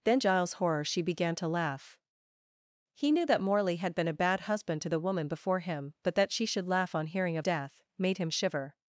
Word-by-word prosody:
Then 235 +4 +5
Giles' 185 -7 +3
horror 160 -5 +1
she 165 +4 0
began 175 -1 0
to 170 - -3
laugh. 160 -4 -3 0.9
He 290 0 +1
knew 335 +2 +4
that 205 - +4
Morley 195 -3 +2
had 180 -1 -3
been 170 -1 0
a 165 - 0
bad 180 +4 +2
husband 200 -7 -2
to 170 - -4
the 165 -1 +1
woman 175 -2 -1
before 185 +5 -1
him, 150 -6 -6
but 180 - 0
that 200 -1 +4
she 230 - +1
should 200 -4 -1
laugh 185 -1 +1
on 155 -1 -1
hearing 175 0 -1
of 155 - -4
death, 155 -5 -3 0.2
made 190 0 +1
him 170 -3 -2
shiver. 150 -5 -1
180 Hz, 220 wpm, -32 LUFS, 160-190 Hz, 0.9 s, Then